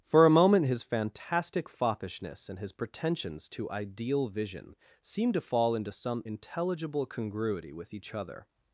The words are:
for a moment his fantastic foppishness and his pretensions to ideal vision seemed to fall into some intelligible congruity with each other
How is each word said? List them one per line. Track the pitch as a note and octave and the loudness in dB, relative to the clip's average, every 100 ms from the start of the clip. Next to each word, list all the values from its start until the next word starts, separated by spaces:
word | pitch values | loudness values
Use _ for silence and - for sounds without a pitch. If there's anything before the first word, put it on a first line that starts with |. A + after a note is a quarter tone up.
for | _ D#3+ | _ 8
a | D#3+ | 10
moment | D#3+ F#3+ G3+ | 10 8 6
his | C#3 A#2+ | 4 0
fantastic | - A#2 G#2+ - - F3 E3+ F3+ - | 0 0 0 -4 -2 -2 -2 -6 -6
foppishness | - A#2+ G#2 F#2 - F2+ - - | -2 0 0 -8 -8 -10 -10 -12
and | F#2+ | -10
his | G2+ | -10
pretensions | - A#2+ - D#3+ E3+ - D#2 - | -6 -8 -4 -2 -2 -4 -8 -10
to | - A2 | -8 -6
ideal | G2+ G2+ G2 A#2 C#3 B2 | -6 -8 -8 -2 -2 -2
vision | G2+ G#2+ F#2+ - - _ _ | -4 -6 -8 -16 -20 _ _
seemed | - - A#3+ | -10 -2 0
to | F#3 | 0
fall | - A#2+ A#2 | 0 2 2
into | A2+ G#2 | 2 -4
some | - B2 A#2 | -6 -4 -4
intelligible | A2+ G#2+ - - F3 F3 D#3+ C#3+ C3 | -6 -10 -8 -4 -4 -4 -4 -4 -4
congruity | - A2 G#2 A2 F#2+ D#2 | -4 -4 -2 -2 -4 -8
with | D#2 E2 | -12 -12
each | G#2 - | -12 -10
other | G#2+ F2 G1+ - _ _ | -8 -8 -12 -16 _ _